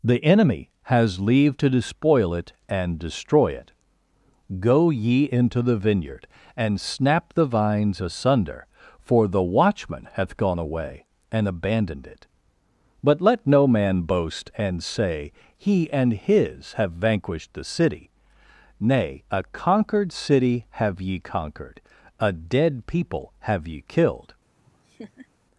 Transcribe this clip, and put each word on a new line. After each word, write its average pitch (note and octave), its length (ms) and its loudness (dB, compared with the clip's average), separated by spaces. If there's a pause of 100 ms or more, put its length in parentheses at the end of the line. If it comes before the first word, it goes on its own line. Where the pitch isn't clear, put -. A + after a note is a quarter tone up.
The A#2 220 0
enemy D3+ 440 4 (140)
has A#2 360 2
leave C3 380 2
to C#3+ 120 2
despoil B2+ 640 2
it F2 200 -8 (140)
and F2+ 300 -4
destroy F2 540 0
it. B1+ 200 -14 (880)
Go C3+ 300 4
ye B2+ 420 0
into B2 300 2
the A#2+ 160 0
vineyard F#2 500 -2 (300)
and G#2 240 -2
snap - 520 -2
the E3 120 2
vines G#2 560 0
asunder, G2 640 -2 (340)
for A#2 280 2
the F#2+ 160 0
Watchman G2 720 0
hath - 240 -6
gone F#2 200 0
away D#2 480 -8 (260)
and A2 160 0
abandoned F2+ 600 -4
it. - 180 -20 (760)
But C#3+ 180 2
let F3 240 2
no C#3+ 220 6
man G2+ 340 2
boast E2+ 560 -4
and F#2 260 -4
say, D#2+ 500 -6 (220)
he F#3 360 0
and B2+ 220 2
his F#2+ 600 0
have G2 200 -2
vanquished F2+ 600 -4
the D2 100 -12
city. - 460 -2 (680)
Nay, G#2 500 0
a F#2+ 140 -2
conquered G3+ 680 0
city B2+ 600 0
have G2 280 -4
ye F#2 200 -6
conquered, D2+ 640 -10 (400)
a G#2 100 0
dead B2 560 -2
people - 540 -6
have F2+ 260 -2
ye D#2 220 -12
killed." - 460 0 (1200)